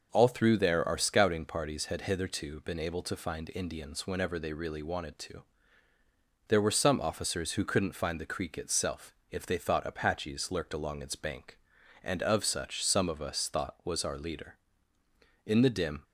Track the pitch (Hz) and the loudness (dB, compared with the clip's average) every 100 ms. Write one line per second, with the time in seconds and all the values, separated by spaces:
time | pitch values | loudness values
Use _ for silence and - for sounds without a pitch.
0 | _ 101 123 - 113 107 92 85 - - | _ 6 6 8 4 6 4 4 0 0
1 | - 120 98 82 78 85 76 76 - 87 | 2 6 6 4 -4 -4 -4 -6 -6 -4
2 | - 95 92 - 73 78 - 82 82 87 | -2 -2 -2 -4 -8 -8 -8 -4 -4 -4
3 | - 92 - 82 80 92 90 80 71 80 | -6 -6 -4 -6 -6 -6 -6 -6 -8 -8
4 | - 92 92 85 78 76 82 76 76 87 | -4 -2 -2 -2 -4 -4 -6 -6 -6 -6
5 | 80 - - - - _ _ _ _ _ | -6 -12 -16 -16 -20 _ _ _ _ _
6 | _ _ _ _ - 107 104 - 147 131 | _ _ _ _ 4 4 6 4 4 4
7 | 80 - - 90 80 - 92 - 95 - | 0 -2 -4 -2 -2 -2 2 2 0 -2
8 | 87 80 80 - 87 - - - 85 - | -4 -4 -6 -6 -6 -6 -2 0 0 -4
9 | - _ _ 87 - 90 - 85 67 - | -14 _ _ -10 -4 -2 2 0 0 -2
10 | 107 - 76 69 - 90 - 78 76 73 | -2 0 -6 -8 -4 -4 -4 -4 -4 -6
11 | 67 - 80 65 - - _ _ - - | -8 -6 -6 -8 -14 -20 _ _ -20 -12
12 | - 90 - 107 - - 69 - - 104 | -6 -2 2 2 2 -2 -6 -4 2 2
13 | 90 76 71 - - 76 69 - - 82 | 2 -2 -6 -4 -2 -2 -4 -6 -4 -4
14 | 80 69 80 76 - - _ _ _ _ | -4 -6 -8 -8 -12 -18 _ _ _ _
15 | _ _ _ _ - 107 131 98 80 78 | _ _ _ _ 2 6 6 4 -2 -2
16 | _ | _